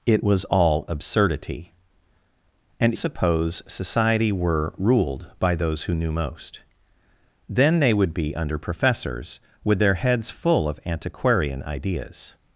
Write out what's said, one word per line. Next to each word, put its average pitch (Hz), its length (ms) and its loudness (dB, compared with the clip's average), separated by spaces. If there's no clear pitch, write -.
It 107 180 4
was 101 220 2
all 85 420 2
absurdity! 80 840 -2
And 117 160 2
suppose 82 720 0
society 110 640 0
were 85 460 0
ruled 90 520 0
by 90 160 2
those 80 300 -2
who 90 100 -2
knew 82 180 -2
most. 78 500 -6
Then 143 320 2
they 131 140 4
would 98 200 2
be 78 220 -2
under 76 220 -2
professors 80 840 -4
with 107 160 2
their 101 140 4
heads 120 360 0
full 131 380 0
of 76 180 -4
antiquarian 85 800 -2
ideas. 76 680 -6